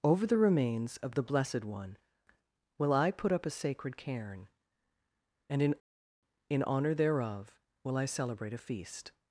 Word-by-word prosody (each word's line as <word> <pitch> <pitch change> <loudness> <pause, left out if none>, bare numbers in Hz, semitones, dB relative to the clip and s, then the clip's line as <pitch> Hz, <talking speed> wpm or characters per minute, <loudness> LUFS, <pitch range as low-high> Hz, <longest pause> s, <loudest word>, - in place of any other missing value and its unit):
Over 165 +9 +6
the 230 0 +4
remains 125 - +3
of 135 -3 -7
the 140 - +2
Blessed 135 -2 0
One 100 -2 -9 0.8
will 145 -1 +3
I 140 +6 +5
put 205 +1 -1
up 180 -2 +1
a 155 - -2
sacred 135 -4 -4
cairn, 105 -9 -8 1.0
and 140 0 0
in 145 0 +4 0.7
in 140 -1 +2
honor 140 +4 +1
thereof 120 -10 0 0.2
will 130 -1 -2
I 135 - +1
celebrate 120 -5 -4
a - - -5
feast!" 115 -7 -9
135 Hz, 155 wpm, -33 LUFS, 115-150 Hz, 1.0 s, Over